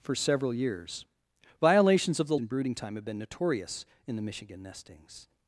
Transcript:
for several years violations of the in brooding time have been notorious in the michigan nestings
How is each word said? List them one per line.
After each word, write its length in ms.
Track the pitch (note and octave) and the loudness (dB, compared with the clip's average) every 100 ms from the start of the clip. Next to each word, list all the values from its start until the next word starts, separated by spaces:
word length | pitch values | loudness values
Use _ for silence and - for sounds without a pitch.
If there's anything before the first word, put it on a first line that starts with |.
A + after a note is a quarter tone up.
for 140 | - | -4
several 380 | C3 - C#3 C3+ | -2 2 2 0
years 520 | A#2 B2+ F2+ E2+ - - _ _ _ _ _ | 0 -2 -4 -10 -16 -16 _ _ _ _ _
violations 600 | D#3+ G3 G3 F#3+ - D#3 | 6 8 8 6 4 0
of 80 | D3+ | 2
the 80 | D3 | 0
in 80 | A2+ | 0
brooding 280 | C3 C3 | -2 -2
time 200 | A#2 G#2+ | -4 -8
have 100 | G#2+ | -8
been 140 | G#2+ G#2 | -8 -8
notorious 680 | G#2+ - F3 B2 F2+ - - _ - | -10 -4 -2 -2 -6 -14 -16 _ -10
in 100 | A2 | -6
the 60 | |
michigan 400 | G#2+ - G#2 F#2+ | -6 -10 -14 -16
nestings 640 | F#2+ F#2 - D2+ - - - _ | -14 -16 -20 -20 -20 -20 -20 _